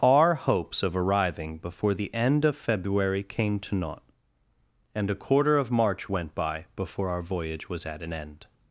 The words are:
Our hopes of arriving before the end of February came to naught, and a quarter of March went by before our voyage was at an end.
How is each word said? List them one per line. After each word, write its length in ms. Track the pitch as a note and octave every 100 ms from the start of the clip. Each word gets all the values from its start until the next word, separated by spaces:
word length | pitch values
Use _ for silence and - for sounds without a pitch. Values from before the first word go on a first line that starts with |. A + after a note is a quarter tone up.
Our 320 | B2+ C#3 E3
hopes 480 | D#3+ - G2 E2 -
of 140 | F#2
arriving 640 | F2+ F#2 G2+ F#2 D#2+ D#2 D#2+
before 340 | F2 - G#2
the 180 | G2 G#2
end 320 | A2+ A#2+ D3
of 120 | D3+
February 680 | C#3+ - G#2 F#2+ G2 G2 G2
came 400 | G2 - G#2+ G#2
to 160 | - G2
naught, 280 | E2 - _ _ _ _ _ _ _ _ _ G#2+
and 140 | G2+
a 60 | G2
quarter 420 | - C#3 D3 D3
of 140 | A#2+
March 380 | A#2+ A2 F#2 -
went 280 | F#2+ D#2+
by 320 | - D#2+ D#2 -
before 340 | - F#2 - F#2+
our 140 | F2
voyage 440 | F2 F2+ D#2+ D#2+ -
was 200 | F2 D#2+
at 160 | D2+
an 100 | E2
end. 320 | D#2+ D2+ D2+ - _ _